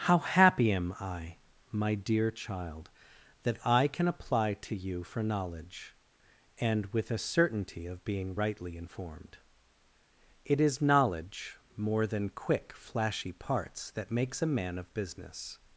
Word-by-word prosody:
How 175 0 +8
happy 175 - +7
am 90 -1 -1
I, 85 -4 -7 0.4
my 105 0 0
dear 110 +2 +1
child, 90 -8 -8 0.5
that 120 -2 0
I 125 +3 +6
can 160 +5 0
apply 110 -11 +1
to 110 - -7
you 95 -2 -5
for 110 +6 -5
knowledge, 90 -5 -5 0.6
and 110 -3 +1
with 110 +1 0
a 115 - 0
certainty 105 - +1
of 90 0 -11
being 95 -3 -3
rightly 100 -4 -3
informed! 85 -2 -12 1.1
It 145 0 +3
is 150 -4 +4
knowledge, 125 - +3 0.2
more 110 +1 +1
than 100 -2 -2
quick, - - -2
flashy 110 -5 -3
parts, - - -4
that - - -7
makes 125 +2 -1
a 160 -3 +1
man 90 -7 -2
of 90 -1 -12
business. 100 -5 -7
105 Hz, 140 wpm, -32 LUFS, 90-120 Hz, 1.1 s, How